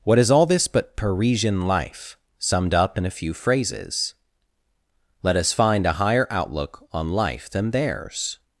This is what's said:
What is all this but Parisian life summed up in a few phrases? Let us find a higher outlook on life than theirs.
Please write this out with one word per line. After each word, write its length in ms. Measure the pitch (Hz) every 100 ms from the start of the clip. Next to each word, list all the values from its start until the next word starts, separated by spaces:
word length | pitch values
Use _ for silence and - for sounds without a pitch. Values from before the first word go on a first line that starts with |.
What 140 | - 117
is 140 | 117
all 160 | 143 170
this 200 | 180 -
but 280 | 120 -
Parisian 720 | - 107 92 117 117 110 95 92
life 500 | 92 67 - - - _ _
summed 340 | - 92 90
up 240 | 87 92 -
in 80 |
a 60 | 92
few 240 | - 80
phrases? 800 | 80 - 135 117 - 87 - - _ _ _ _ _ _ _ _ _ _ _
Let 140 | 92
us 180 | 90 82
find 320 | - 110 104
a 160 | 87 80
higher 260 | 101 120 127
outlook 560 | 101 80 76 71 - _
on 180 | 82 80
life 420 | 98 98 62 -
than 180 | 98 107
theirs. 720 | 127 147 76 - - - - _ _